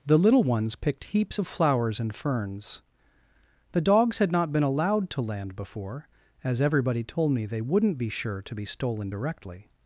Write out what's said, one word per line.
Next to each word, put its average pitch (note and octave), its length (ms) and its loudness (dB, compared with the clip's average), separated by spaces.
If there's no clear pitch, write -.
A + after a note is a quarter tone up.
The D3+ 120 6
little A3 260 6
ones A2+ 320 0
picked - 300 -4
heaps G#3 340 -2
of G3 100 -2
flowers A#2+ 520 0
and A2+ 160 -4
ferns. G#2 680 -6
The F3 80 2
dogs G#3+ 360 4
had F#3+ 140 2
not E3+ 200 0
been D3 120 2
allowed F3+ 480 0
to C#3 100 -4
land G2+ 340 -6
before, G#2+ 520 -10
as B2+ 180 0
everybody C3 420 2
told D#3 280 0
me A#2 140 0
they A2 160 -4
wouldn't F3+ 360 0
be A#2 120 -4
sure G2+ 320 -6
to - 140 -12
be G#2 100 -6
stolen G#2+ 440 -4
directly. G2+ 600 -8